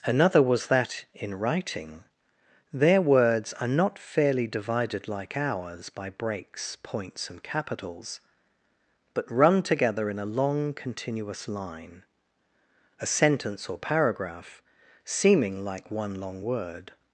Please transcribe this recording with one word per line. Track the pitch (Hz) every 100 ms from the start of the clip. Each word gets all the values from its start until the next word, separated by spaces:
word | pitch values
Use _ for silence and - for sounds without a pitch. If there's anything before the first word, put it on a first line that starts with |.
Another | - 127 180 160
was | 127 120 -
that | 131 120 - -
in | - 101
writing, | 95 113 170 - - 78 78 - _ _ _ _ _ _
"their | 135 151 190
words | 160 135 117 113 107
are | - 120
not | 143 196 -
fairly | - - 143 131 113
divided | 107 104 117 117 101 -
like | 101 95 139
ours | 143 101 87 87 -
by | - 95
breaks, | - 113 104 - - - -
points, | - 113 - - -
and | 92
capitals, | - 156 - - 92 87 - - _ _ _ _ _ _ _ _ _
but | - -
run | 120 151 190
together | 185 156 123 104 104
in | 101
a |
long | 104 113 139 147 147
continuous | 143 127 110 - 113 104 95 -
line, | 101 95 80 82 90 _ _ _ _ _ _ _ _ _ _
a |
sentence | 107 - 151 139 110 101 -
or | 87
paragraph | - 156 135 101 90 85 - - _ _ _ _
seeming | - - 196 190 101 98
like | 98 95 -
one | 104 104
long | 95 95 95
word." | 104 123 87 85 95 _ _